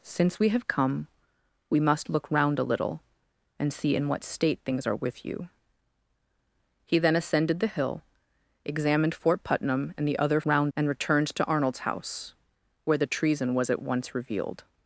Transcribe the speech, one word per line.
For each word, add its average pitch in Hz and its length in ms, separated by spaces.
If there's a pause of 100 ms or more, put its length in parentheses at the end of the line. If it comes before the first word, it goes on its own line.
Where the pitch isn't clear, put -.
Since - 360
we 214 100
have 240 180
come, 139 400 (600)
we 151 100
must 151 300
look 156 220
round 147 260
a 131 80
little, 123 360 (580)
and 147 120
see 143 240
in 147 120
what 143 160
state - 420
things 131 220
are 110 80
with - 280
you." - 260 (1300)
He - 140
then 160 180
ascended 160 440
the 220 80
hill, 139 340 (640)
examined 151 480
Fort 170 300
Putnam 139 540
and 151 100
the 147 100
other 147 280
round, 147 300
and 151 120
returned 147 400
to - 180
Arnold's 143 340
house, - 540 (500)
where 151 140
the 139 80
treason 143 480
was 127 160
at - 120
once 127 340
revealed. 113 480 (220)